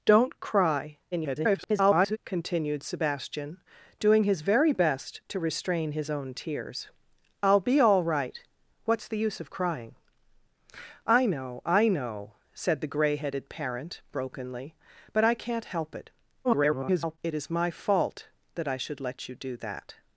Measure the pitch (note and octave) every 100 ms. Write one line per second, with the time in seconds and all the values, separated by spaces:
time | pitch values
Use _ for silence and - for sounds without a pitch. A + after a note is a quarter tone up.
0 | - G#3+ B3+ - - G#3 F3 C#3+ D3 D3+
1 | _ F3 D3+ C3 D#3+ G3 - G3+ G3 F3
2 | F#3+ A3 - F3+ - E3+ D3+ D3 - D3+
3 | D#3 C#3 - - C#3+ F3+ _ - - _
4 | G#3+ G#3+ G#3 F3+ D3+ A3+ D#4+ - E3+ C3+
5 | - - _ F#3+ E3 - - E3+ D#3 D3
6 | C#3+ D3 C3+ B2+ - C#3+ A#2+ B2+ - _
7 | _ _ _ _ G3 G3+ G3 C#4+ A#3 G3
8 | E3 D3+ C3 - - _ _ _ - A3+
9 | - G#3+ A3 - E3 - F3+ C#3+ A2+ -
10 | _ _ _ _ _ _ _ - - -
11 | - A#3+ B3 C#3+ C3 B2 - F#3 A3+ E3+
12 | B2 G#2+ G#2 _ _ - - D3 D3 D3
13 | D3+ D3 D3 C#3 - - C#3 B2 E3 -
14 | _ - C3 - B2+ B2 C#3+ _ _ -
15 | - G#3+ A3 A#3 - A#3 - E3+ D#3 F#2+
16 | - _ _ _ B3+ C#3+ D3 C3+ C3+ F3+
17 | D#3+ _ E3+ D3+ - E3+ F3 - - F#3+
18 | B2 - - _ _ - D3 C3 - C#3+
19 | C3 B2+ - B2 C3 A#2+ A2 F2+ - -
20 | _